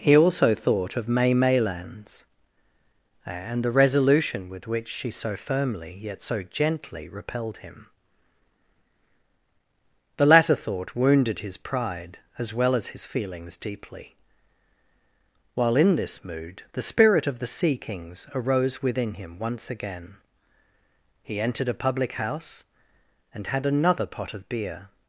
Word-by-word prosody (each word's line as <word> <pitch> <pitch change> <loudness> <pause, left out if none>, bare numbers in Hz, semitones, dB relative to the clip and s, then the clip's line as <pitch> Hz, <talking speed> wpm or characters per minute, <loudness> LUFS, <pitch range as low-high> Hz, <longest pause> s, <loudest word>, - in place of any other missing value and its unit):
He 145 -1 +8
also 160 -8 +6
thought 95 +1 -1
of 115 -2 -3
May 125 +1 +3
Maylands, 115 -5 0 1.0
and 115 +7 -5
the 120 - +1
resolution 135 - +4
with 95 0 -12
which 115 0 -4
she 120 - -5
so 110 -1 -4
firmly 115 - -4
yet 105 -3 -8
so 105 - 0
gently 95 - -3
repelled 110 +4 -8
him. - - -17 2.3
The 145 - +5
latter 160 +1 +9
thought 95 -7 -7
wounded 130 -3 +3
his 100 -3 -8
pride 95 -9 -6 0.2
as 120 -3 -4
well 125 +3 +2
as 120 -5 -2
his - - -5
feelings 90 -3 -6
deeply. 105 -2 -11 1.4
While 120 -1 +1
in 175 +5 +6
this - - -3
mood 85 +1 -11
the - - -5
spirit 220 -8 +6
of 125 -4 -4
the 125 -1 0
sea 160 -7 +2
kings 90 -6 -10
arose 130 +1 0
within 125 -4 -2
him 85 -4 -13
once 115 +2 -2
again. 95 -7 -9 1.1
He 105 0 -5
entered 125 +3 -1
a 120 - -3
public 130 -1 -1
house 140 +8 -5 0.7
and 105 - -9
had 135 +1 -2
another 150 +5 +2
pot - - -9
of 100 -1 -12
beer. 100 -5 -7
120 Hz, 135 wpm, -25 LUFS, 100-135 Hz, 2.3 s, latter